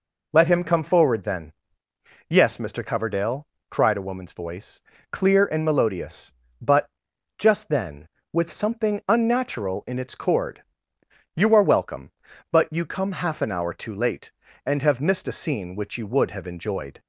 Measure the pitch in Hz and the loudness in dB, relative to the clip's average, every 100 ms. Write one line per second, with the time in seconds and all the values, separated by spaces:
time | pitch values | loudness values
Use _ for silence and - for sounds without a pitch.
0 | _ _ _ 151 160 175 170 165 151 180 | _ _ _ 4 4 2 2 -2 2 4
1 | 147 113 98 92 78 _ _ _ _ _ | 4 2 -2 -6 -8 _ _ _ _ _
2 | _ - _ 175 123 - 110 - 107 113 | _ -20 _ 4 4 2 -6 -6 -4 -4
3 | 110 98 104 135 - _ _ - 120 101 | -2 -2 -2 -4 -10 _ _ 2 2 2
4 | 95 92 90 - 85 90 - - _ _ | -4 -8 -12 -10 -8 -8 -12 -18 _ _
5 | _ - 190 196 202 160 156 147 113 92 | _ 0 4 4 2 0 2 4 2 0
6 | 73 - - _ _ _ 113 143 - _ | -8 -12 -16 _ _ _ 2 2 2 _
7 | _ _ _ _ 214 208 - 147 87 73 | _ _ _ _ 2 2 -2 -2 -2 -10
8 | 76 _ _ 165 170 - 208 233 214 208 | -20 _ _ -2 -2 -2 -4 0 -2 -2
9 | - 233 226 240 247 - 95 95 - 127 | 0 2 2 0 -2 -6 -4 -4 -6 -6
10 | 127 - - 147 78 - _ _ _ _ | -6 -4 0 0 -2 -10 _ _ _ _
11 | _ _ _ - 208 214 180 107 - 67 | _ _ _ -2 4 6 6 2 0 -12
12 | 67 _ _ - _ 160 - 160 165 - | -12 _ _ -20 _ 2 2 -4 -6 -4
13 | 196 175 175 - 123 92 87 - - 98 | -4 -4 -6 -4 -4 -2 -4 -6 -8 -2
14 | 120 90 - _ _ _ - 143 147 127 | -2 -2 -14 _ _ _ -4 0 0 2
15 | 156 190 - - - 123 90 92 101 - | 0 0 -4 -6 -4 -4 -6 -6 -6 -6
16 | 104 131 104 101 87 87 110 95 71 - | -2 0 0 -4 -8 -8 -6 -6 -8 -14